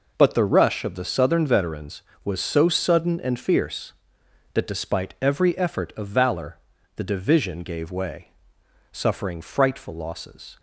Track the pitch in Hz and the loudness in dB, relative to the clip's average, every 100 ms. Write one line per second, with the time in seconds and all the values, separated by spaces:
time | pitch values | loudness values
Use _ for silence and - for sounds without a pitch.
0 | _ - 143 - 101 160 123 - 104 95 | _ 4 4 4 4 4 4 0 -8 -6
1 | 90 - 131 165 151 113 87 76 76 - | -4 0 2 2 4 2 2 -6 -10 -14
2 | _ _ - 95 - 143 170 - - 170 | _ _ -4 -4 0 2 4 2 2 2
3 | 170 170 127 123 - 160 78 - - _ | 2 -2 -2 -2 2 0 0 -8 -14 _
4 | _ _ _ _ _ - - 98 - 98 | _ _ _ _ _ -4 -4 -8 -2 -2
5 | 95 - 135 139 180 - 180 - 85 - | -2 -2 -2 2 0 2 -2 -2 -6 -6
6 | 101 107 127 92 73 - _ _ _ - | -2 2 2 0 -6 -12 _ _ _ -8
7 | 95 98 101 160 98 82 87 85 82 92 | -4 -2 2 2 2 -6 -6 -6 -6 -4
8 | 92 76 - _ _ _ _ _ _ - | -6 -8 -16 _ _ _ _ _ _ -2
9 | 117 - 98 85 - - 135 131 - 82 | -2 0 -4 -4 -4 2 2 2 -10 -8
10 | 80 85 - - - - | -8 -8 -14 -18 -20 -20